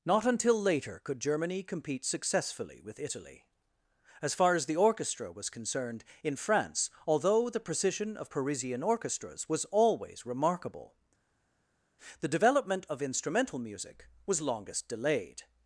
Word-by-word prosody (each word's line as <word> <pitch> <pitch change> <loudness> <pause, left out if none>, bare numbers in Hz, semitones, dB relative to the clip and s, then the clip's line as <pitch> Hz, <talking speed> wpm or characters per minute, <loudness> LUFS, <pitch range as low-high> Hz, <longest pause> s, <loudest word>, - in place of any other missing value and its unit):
Not 210 +6 +4
until 235 -2 +5
later 185 -9 0
could 140 -3 -5
Germany 160 +8 -1
compete 155 -9 -6
successfully - - -1
with - - -14
Italy, - - -8 0.7
as 145 - -1
far 180 -1 +6
as 165 -5 +1
the 155 - -2
orchestra 220 +5 +2
was 100 - -6
concerned; 115 0 -4 0.2
in 150 -3 -1
France, 210 +8 +2 0.2
although 200 +10 +4
the 225 - -2
precision 200 +4 -1
of - - -10
Parisian 130 -4 -2
orchestras 225 -4 -2
was 160 0 0
always 215 - +2
remarkable, 145 +9 -2 1.2
the 155 - -3
development 195 -2 +4
of 150 - -5
instrumental 145 - 0
music 105 -6 -10 0.2
was - - +2
longest - - -3
delayed. - - -2
170 Hz, 135 wpm, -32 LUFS, 140-215 Hz, 1.2 s, far